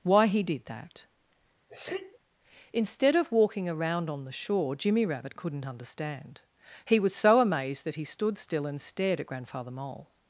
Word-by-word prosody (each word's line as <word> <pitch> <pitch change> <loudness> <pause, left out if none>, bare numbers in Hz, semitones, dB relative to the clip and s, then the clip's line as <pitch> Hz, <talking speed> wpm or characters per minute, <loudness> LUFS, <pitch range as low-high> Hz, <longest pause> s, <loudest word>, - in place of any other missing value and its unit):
Why 205 +4 +7
he 215 0 +2
did 170 -8 -4
that, - - -14 1.7
instead 250 +7 +3
of 340 -8 +2
walking 215 -5 +3
around 165 0 -2
on 140 -2 -7
the 130 - -12
shore, 165 -6 -1
Jimmy 210 +8 +2
Rabbit 135 -5 -6
couldn't 145 -6 -7
understand. 135 +3 -9 0.4
He 225 - +5
was 195 -2 +2
so 220 +3 +8
amazed 140 - +1
that 155 -2 -5
he 155 - -6
stood 210 +7 -2
still 155 -3 -3
and 145 -1 -6
stared 190 -4 -1
at - - -7
Grandfather 125 -1 -9
Mole. 130 +1 -11
165 Hz, 165 wpm, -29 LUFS, 140-210 Hz, 1.7 s, so